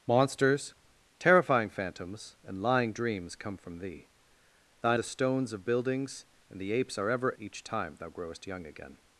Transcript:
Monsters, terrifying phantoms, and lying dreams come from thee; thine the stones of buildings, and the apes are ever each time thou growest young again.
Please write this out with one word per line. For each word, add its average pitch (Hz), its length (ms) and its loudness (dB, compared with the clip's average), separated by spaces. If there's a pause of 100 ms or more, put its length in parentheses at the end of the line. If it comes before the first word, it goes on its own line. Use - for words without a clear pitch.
Monsters, 135 640 4 (460)
terrifying 147 500 6
phantoms, 92 760 -8
and 95 180 -8
lying 120 300 2
dreams 101 440 -4
come 101 200 -8
from 85 220 -14
thee; 85 300 -12 (720)
thine 117 180 2
the 117 80 2
stones 131 500 -2
of 98 120 -8
buildings, 127 640 -2 (240)
and 95 120 -12
the 98 100 -4
apes 120 280 -2
are 101 100 0
ever 123 260 0
each - 260 -14
time 90 360 -6
thou 85 100 -10
growest 82 380 -10
young 92 180 -8
again. 71 320 -16 (220)